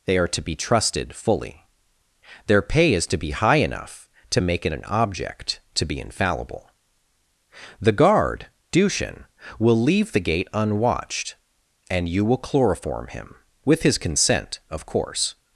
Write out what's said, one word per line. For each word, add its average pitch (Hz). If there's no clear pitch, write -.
"They 95
are 90
to -
be 87
trusted -
fully. 69
Their 104
pay 151
is 87
to 98
be 78
high 113
enough -
to -
make 87
it 85
an 60
object 98
to -
be 76
infallible. 64
The 107
guard, 107
Dushan, -
will 113
leave 185
the -
gate 85
unwatched, 107
and 90
you 90
will 117
chloroform 80
him -
with 156
his 139
consent, -
of 80
course. -